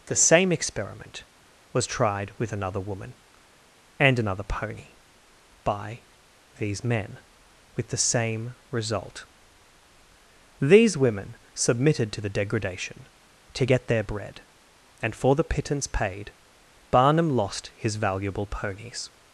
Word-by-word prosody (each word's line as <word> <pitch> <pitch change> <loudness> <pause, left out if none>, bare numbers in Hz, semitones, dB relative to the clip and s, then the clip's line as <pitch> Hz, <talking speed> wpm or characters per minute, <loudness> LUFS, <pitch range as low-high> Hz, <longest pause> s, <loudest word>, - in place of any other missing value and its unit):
The - - -5
same 175 +3 +8
experiment 160 - -5 0.5
was - - +1
tried 100 -1 -1
with 120 -4 -4
another 100 -2 -5
woman 100 +5 -11 0.8
and 135 -3 +7
another 105 -6 -2
pony - - -9 0.7
by, 105 +4 -5 0.5
these 100 -2 -5
men, 120 -4 -3 0.6
with - - -6
the - - -5
same 115 0 +1 0.2
result. 110 -5 -5 1.4
These 200 +6 +8
women 115 -3 0 0.2
submitted 125 -4 +2
to - - -6
the 105 - -5
degradation 100 -3 -4 0.5
to - - 0
get 125 -1 +2
their 115 -2 +1
bread, 105 -1 -9 0.6
and 115 -2 -2
for 130 +4 +4
the 165 - +1
pittance 145 -2 -3
paid, 100 -2 -5 0.6
Barnum 150 +6 +6
lost 120 -4 -2
his 115 -4 -4
valuable 100 -1 -3
ponies. 105 +3 -8
115 Hz, 120 wpm, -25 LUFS, 100-130 Hz, 1.4 s, same